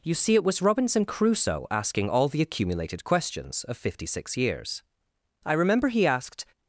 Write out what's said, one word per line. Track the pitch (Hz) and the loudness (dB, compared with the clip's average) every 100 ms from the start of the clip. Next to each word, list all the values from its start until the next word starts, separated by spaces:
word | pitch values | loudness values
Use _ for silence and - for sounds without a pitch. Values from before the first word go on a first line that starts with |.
You | 160 | -2
see | 170 - | -2 4
it | 220 | 4
was | 190 185 | 4 2
Robinson | 190 220 254 226 | 2 2 2 2
Crusoe | 202 - 220 214 - 76 - | 0 2 2 2 0 -2 -2
asking | 107 104 - 101 | -4 -2 -2 0
all | 113 143 | 2 2
the | 151 | 0
accumulated | 156 - 92 85 82 87 | -2 0 -2 -2 -4 -8
questions | - 175 - - 67 - | 0 0 0 -8 -8 -10
of | - | -8
fifty | 123 104 - | -4 -6 -6
six | 80 - - - | -8 -8 -6 -2
years! | 123 71 57 - _ _ _ _ _ _ | -2 -2 -8 -12 _ _ _ _ _ _
"I | - | -2
remember | 156 180 226 269 | 2 4 2 2
he | 233 170 | 2 2
asked | 127 - - - _ | 2 -4 -16 -18 _